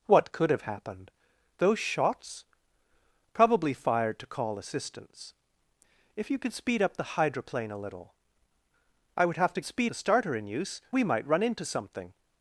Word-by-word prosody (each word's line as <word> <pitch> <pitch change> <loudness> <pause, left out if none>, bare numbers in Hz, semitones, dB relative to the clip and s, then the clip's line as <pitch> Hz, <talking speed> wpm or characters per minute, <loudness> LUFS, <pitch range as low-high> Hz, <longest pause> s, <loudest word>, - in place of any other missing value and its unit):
"What 200 -3 +7
could 165 -1 +1
have - - +2
happened? 105 -2 -10 0.5
Those 200 +5 +5
shots?" - - -1 0.9
"Probably 225 - +5
fired 115 -2 0
to - - -11
call 110 -2 -5
assistance." 100 - -9 0.8
"If 215 +5 -6
you 275 - 0
could 250 -2 -4
speed 235 -1 -1
up 185 -2 +1
the - - -2
hydroplane 130 -7 -2
a 105 - -8
little" 95 -3 -12 1.0
"I 175 - +5
would 170 -2 -2
have 180 -1 +3
to 185 - -4
speed 235 -3 -1
the - - -10
starter 240 - +2
in 110 -2 -5
use, 145 - -5
we 260 -1 +4
might 195 - 0
run 155 +6 +3
into 220 -7 -1
something. 95 -8 -7
160 Hz, 165 wpm, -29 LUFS, -, 1.0 s, What